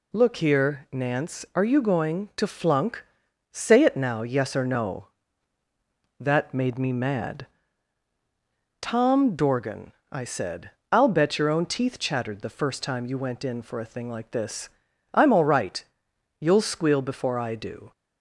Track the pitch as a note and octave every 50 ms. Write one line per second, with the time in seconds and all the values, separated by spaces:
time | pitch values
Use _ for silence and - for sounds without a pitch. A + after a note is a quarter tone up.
0 | _ _ - G#3 B3 A3+ A#3 - E3 D3+ C#3+ C#3 C3+ C#3+ D3+ C3+ - _ - C3
1 | B2+ B2 B2 B2+ D3+ F3+ - - - _ _ F3 G3 A3+ C4+ D4+ A#3+ G#3+ F#3 E3
2 | D#3 D#3 D#3+ F#3 G#3 G#3 _ - G#3+ F#3+ - - - E3 D3 C3+ E3 A#3 - -
3 | - _ _ _ _ _ _ _ _ _ _ - - - A3 B3 D#4 - - C#3
4 | C3 B2+ A#2 A2 A#2 A#2+ B2+ C#3 C3+ - - C#3 B2+ B2+ B2+ A#2+ A2+ G2 F#2 -
5 | G#2 _ _ _ _ _ _ _ _ _ _ _ _ _ _ _ _ _ _ _
6 | _ _ _ _ B2 C#3 C#3+ D3 - - - C3 C3 C3 B2+ C3 C3 C3 B2+ B2
7 | B2 C3+ C#3+ B2 - - - C#3+ C#3 _ _ _ _ _ _ _ _ _ _ _
8 | _ _ _ _ _ _ _ _ _ _ _ _ _ _ _ _ - - A#3 A#3+
9 | B3 B3+ C4 C#4 C#4 B3+ F3+ C3+ D3+ C#3 C3 B2 G#2+ A2 G2+ G2 F#2 E2+ _ _
10 | _ _ - C#3 B2 - - - A2 F2 E2+ F2 E2+ - _ _ _ _ F#3 A3
11 | C4+ C4 E3+ D#3 D3 C#3+ - - D3+ D3+ D3+ E3 F3 E3 - - B3 B3+ - -
12 | - - D#3 B2+ A#2 A2 G#2 G2 - A#2+ - - D3+ C#3 B2+ - - - C3 B2
13 | B2 B2 C3+ B2+ C3+ B2+ B2 - - C3 A#2+ A#2+ A2+ - - A#2 A2+ - - B2
14 | A#2 A#2+ A#2 A2+ A2+ _ - B2 G#2+ G2 - - - - _ _ _ _ _ _
15 | _ _ - G#3+ C#4+ D4 A#3 F3+ D#3 C#3+ D3+ C3 G#2 F2+ - - - _ _ _
16 | _ _ _ _ _ _ _ _ D3+ D#3 F#3 A3 G#3 - - - E3+ D3+ D3 C#3
17 | B2+ C3+ B2+ - - B2+ B2 A#2+ A#2+ A#2 A2+ G#2+ - F#2+ - - G2+ G#2+ _ _
18 | _ _ _ _